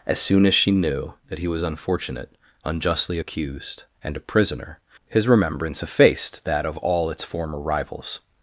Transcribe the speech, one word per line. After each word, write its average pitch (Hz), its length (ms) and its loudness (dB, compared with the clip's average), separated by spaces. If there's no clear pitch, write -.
As - 140 0
soon 98 260 6
as 95 80 4
she - 180 2
knew 78 420 0
that 76 100 -8
he 85 80 -4
was 85 160 -2
unfortunate, 80 680 -4
unjustly 82 540 0
accused, 71 680 -8
and 73 140 -6
a - 40 -10
prisoner, - 580 -2
his 110 180 2
remembrance 80 560 2
effaced - 640 4
that 76 200 0
of 78 140 -6
all 85 320 0
its - 140 -6
former 80 340 -6
rivals. 73 640 -6